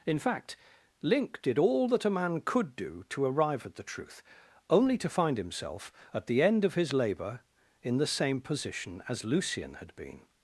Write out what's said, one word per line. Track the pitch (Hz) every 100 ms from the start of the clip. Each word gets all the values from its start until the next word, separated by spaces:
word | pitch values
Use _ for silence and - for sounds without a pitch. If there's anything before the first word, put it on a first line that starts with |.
In | - 156
fact, | 254 151 - - - - _ _
Link | 156 269 220 -
did | - 123
all | 190 262 254
that | 247
a | 208
man | 185 180 165
could | - 254 170
do | - - - -
to | -
arrive | 135 139 151 135
at | 127
the | 113
truth, | - - - - _ - - - -
only | 175 262 254
to | 165
find | - 165 123
himself, | 87 - 71 85 - - -
at | 92 -
the | 123
end | 180 220
of | 196
his | 170 160
labour, | 135 113 92 92 123 _ _ _ _
in | 127 127
the | 143
same | - 139 135
position | - 147 101 - 101 90 -
as | 123
Lucian | 110 160 - - 69 -
had | 87 -
been. | 69 69 - _